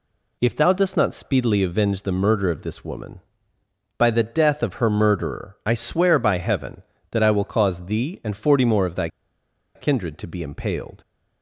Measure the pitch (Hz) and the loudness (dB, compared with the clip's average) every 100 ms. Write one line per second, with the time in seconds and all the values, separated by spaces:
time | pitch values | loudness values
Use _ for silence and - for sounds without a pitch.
0 | _ _ _ _ 123 - 156 190 196 - | _ _ _ _ -2 2 2 2 0 2
1 | 110 - - 131 120 104 92 92 101 95 | 0 -2 -2 0 2 2 2 2 0 0
2 | 101 92 101 107 95 78 82 - 80 60 | -2 0 2 2 0 -2 -6 -8 -10 -10
3 | 50 67 _ _ _ _ _ _ _ _ | -10 -16 _ _ _ _ _ _ _ _
4 | 120 113 110 160 151 147 104 - 113 104 | 2 2 0 2 2 2 -4 0 0 4
5 | 107 98 80 55 - - 107 117 - 160 | 2 2 -2 -6 -12 -8 -4 -4 -2 0
6 | 180 151 113 90 90 98 60 - _ _ | 2 4 2 0 -2 -4 -4 -14 _ _
7 | _ 113 107 104 95 117 101 87 90 107 | _ 0 2 2 0 0 0 0 -4 -4
8 | 139 190 107 101 151 139 123 107 92 87 | -4 -6 -8 -2 2 4 4 2 0 -2
9 | 85 _ _ _ _ _ _ _ - 131 | -6 _ _ _ _ _ _ _ -2 -2
10 | 87 76 87 87 73 73 107 82 50 - | -4 -8 -10 -8 -8 -6 -4 -4 -6 -16
11 | _ _ _ _ | _ _ _ _